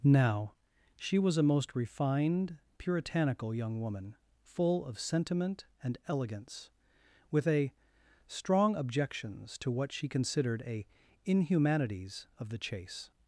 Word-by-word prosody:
Now, 120 -7 +6 0.4
she 195 - +2
was 185 -4 +4
a 160 - +6
most 145 -3 +4
refined, 150 - +1 0.2
puritanical 160 -10 0
young 115 -1 -3
woman, 105 -2 -6 0.3
full 175 0 +1
of 120 -6 -10
sentiment 175 +3 -1 0.2
and 125 -1 -3
elegance, 115 -7 -5 0.6
with 150 +2 +3
a 145 -4 +3 0.5
strong 205 +3 +3
objections 130 - -3
to 130 - -2
what 135 +3 -1
she 150 - -4
considered 130 -3 0
a 110 -4 -6 0.4
inhumanities 150 - +2
of 120 -4 -8
the 115 - -6
chase. 95 -4 -8
140 Hz, 120 wpm, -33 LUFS, 115-165 Hz, 0.6 s, Now